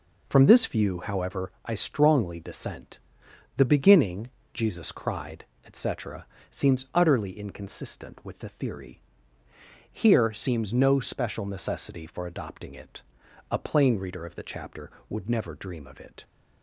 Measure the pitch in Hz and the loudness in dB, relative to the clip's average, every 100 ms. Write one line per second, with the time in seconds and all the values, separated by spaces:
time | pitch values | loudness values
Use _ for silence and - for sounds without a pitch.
0 | _ _ _ 135 139 240 - 110 101 90 | _ _ _ 6 8 8 6 0 0 -2
1 | - 101 90 95 92 _ - 110 - - | -4 -4 -4 -6 -8 _ -8 -2 -2 4
2 | 151 147 90 85 85 - 104 90 - - | 4 4 0 -8 -4 0 0 -2 -16 -20
3 | _ _ - - _ - 127 143 185 196 | _ _ -20 -20 _ 0 2 4 8 6
4 | 101 90 120 _ _ - 113 85 82 - | 4 -6 -12 _ _ -4 -4 -2 -8 -6
5 | - 87 78 - - _ - - 110 90 | -6 -6 -8 -14 -20 _ -6 -2 -2 -4
6 | 80 73 - _ _ - 139 131 - 175 | -10 -14 -16 _ _ 4 4 2 0 2
7 | 175 127 101 95 101 - 98 - - - | 4 2 0 -6 -10 -8 -6 -4 -4 -6
8 | 67 - 98 - 107 _ 123 76 64 - | -8 -12 -14 -12 -12 _ -6 -6 -12 -18
9 | _ _ _ _ _ _ - - _ - | _ _ _ _ _ _ -20 -20 _ 0
10 | 220 151 113 110 - 117 104 120 135 139 | 4 6 4 0 0 0 0 2 4 2
11 | - - 117 - 101 95 - 90 - 85 | 0 -2 -4 -4 -6 -4 -4 -2 -4 -6
12 | 80 - 90 85 78 - 78 65 64 - | -10 -8 -8 -8 -12 -12 -14 -14 -18 -20
13 | _ _ _ - _ 110 - 151 139 107 | _ _ _ -20 _ -6 -2 2 2 0
14 | 92 87 85 - - 87 80 - 73 - | -6 -8 -12 -12 -12 -12 -12 -14 -16 -20
15 | _ 107 95 120 87 73 95 82 67 67 | _ -8 -4 -4 -4 -10 -10 -10 -14 -18
16 | - - - _ _ _ | -18 -20 -20 _ _ _